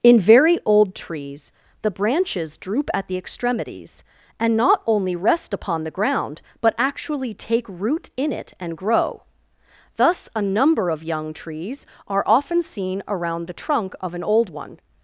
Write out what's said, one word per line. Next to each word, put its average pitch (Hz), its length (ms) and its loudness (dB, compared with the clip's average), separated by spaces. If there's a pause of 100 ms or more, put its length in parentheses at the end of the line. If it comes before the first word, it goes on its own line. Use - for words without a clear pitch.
In 240 160 10
very 262 460 6
old 208 300 4
trees 143 560 -10 (300)
the 214 80 0
branches 202 680 -2
droop 233 380 -4
at 190 140 -4
the 180 100 -4
extremities, 165 840 -6 (360)
and 226 180 2
not 262 300 2
only 196 280 2
rest 202 380 0
upon 165 320 -4
the 160 60 -4
ground, 175 500 -2 (220)
but 226 160 4
actually 262 560 -4
take 233 340 -2
root 202 480 -4
in 277 160 -2
it - 260 -8
and 165 200 -6
grow. 180 460 0 (760)
Thus 302 360 2
a 214 80 -2
number 208 460 2
of 160 160 -2
young 156 300 -4
trees 165 520 -8 (220)
are 196 180 0
often 285 360 2
seen 190 460 -4
around 170 380 -4
the 170 80 -10
trunk 214 460 -2
of 175 140 -6
an 170 100 -6
old 214 240 2
one.'" 147 320 -12 (240)